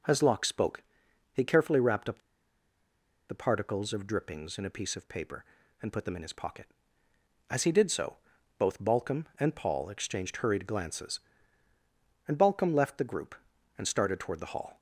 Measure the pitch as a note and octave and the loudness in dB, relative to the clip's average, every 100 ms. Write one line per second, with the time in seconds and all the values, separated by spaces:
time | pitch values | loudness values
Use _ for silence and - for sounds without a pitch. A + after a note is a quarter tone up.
0 | - C#3+ C#3+ G#2+ - - F#2 - _ _ | 2 4 4 4 -2 0 0 0 _ _
1 | _ _ _ - C3 D#3+ D#3 D3 A#2+ G#2 | _ _ _ -4 4 4 6 4 4 2
2 | - A2+ _ _ _ _ _ _ _ _ | -2 -8 _ _ _ _ _ _ _ _
3 | _ _ _ - - G#2 G2+ G2+ G#2 G#2+ | _ _ _ -4 0 2 0 -2 -2 -6
4 | G2 G#2 - D#2 D#2 - G2 - F#2+ F#2 | -2 -4 -4 -10 -8 -6 -8 -6 -6 -6
5 | _ F#2 D#2 C2 - _ _ _ A2+ G#2+ | _ -8 -8 -10 -14 _ _ _ -4 -4
6 | - F2 D#2+ - - - - _ _ _ | -4 -6 -8 -8 -8 -8 -20 _ _ _
7 | _ _ _ _ _ B2 E3+ E3+ G3+ - | _ _ _ _ _ 0 4 4 4 0
8 | - - _ _ _ _ F#2+ - G2+ A#2+ | -4 -8 _ _ _ _ 0 2 2 2
9 | - C#3+ D#3 - D3 D#3+ F#2 C#2+ E2 G#2 | 2 -6 -6 -2 -2 0 -2 -2 -4 -8
10 | - G2+ F#2 - A#2 G2+ G2 G#2+ E2 - | -6 -4 -6 -2 0 0 -2 -4 -4 -8
11 | D#2 - _ _ _ _ _ _ _ _ | -10 -10 _ _ _ _ _ _ _ _
12 | _ _ - D3 G3+ G3 F3+ D3 C#3 - | _ _ -6 4 4 4 2 4 2 0
13 | B2+ E2+ - - _ _ _ - - - | -4 -4 -8 -16 _ _ _ -6 -2 0
14 | G2 F#2+ - E2 F2 - - - | 0 -2 -4 -6 -6 -8 -10 -14